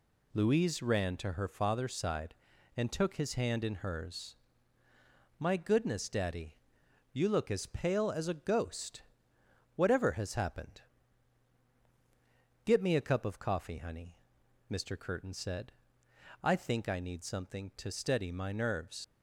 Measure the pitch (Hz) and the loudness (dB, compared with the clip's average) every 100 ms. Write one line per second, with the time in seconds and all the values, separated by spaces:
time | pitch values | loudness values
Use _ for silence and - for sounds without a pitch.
0 | _ _ _ 107 110 151 175 151 120 107 | _ _ _ 2 4 4 2 0 2 2
1 | 92 92 104 90 95 - 104 113 127 - | 2 -2 -4 -2 -4 0 0 0 -2 -4
2 | 90 78 80 - _ _ _ - 120 - | -2 -2 -6 -14 _ _ _ -4 -2 2
3 | 196 - 147 - 123 117 110 101 101 82 | 0 2 -4 0 0 0 0 -2 -4 -4
4 | 87 - - - _ _ _ _ _ _ | -6 -10 -14 -18 _ _ _ _ _ _
5 | _ - _ _ 160 185 175 220 220 107 | _ -20 _ _ 0 0 4 2 4 -2
6 | - 110 90 85 78 - _ _ _ _ | -2 0 0 -2 -10 -14 _ _ _ _
7 | _ 123 196 196 - 98 - - 175 196 | _ 0 2 2 0 -4 -4 -2 0 2
8 | 214 156 165 160 - 220 - - - - | 0 -2 -4 -4 0 0 0 -6 -12 -14
9 | - _ _ _ _ _ _ - 185 254 | -20 _ _ _ _ _ _ 4 6 6
10 | 131 90 101 - 85 - 78 - - _ | 4 2 -2 0 -2 -2 -12 -16 -20 _
11 | _ _ _ _ _ _ _ _ _ _ | _ _ _ _ _ _ _ _ _ _
12 | _ _ _ _ _ _ - 226 185 160 | _ _ _ _ _ _ 4 6 6 4
13 | - 131 107 - - 92 - 80 85 82 | 4 2 2 -4 0 0 -2 -8 -8 -8
14 | 87 - _ _ _ _ _ 95 - 95 | -12 -18 _ _ _ _ _ -6 -4 -6
15 | - 87 95 92 - 90 117 _ _ _ | -4 -6 -6 -8 -6 -6 -8 _ _ _
16 | _ _ - - - 185 - 117 110 92 | _ _ -20 -4 0 0 0 -2 0 -2
17 | 90 87 - 98 92 98 98 - 104 - | -4 -6 -6 -6 -6 -8 -10 -8 -8 -4
18 | - 127 90 87 95 104 117 92 85 - | 0 0 0 -4 -4 0 0 -2 -6 -14
19 | - _ | -14 _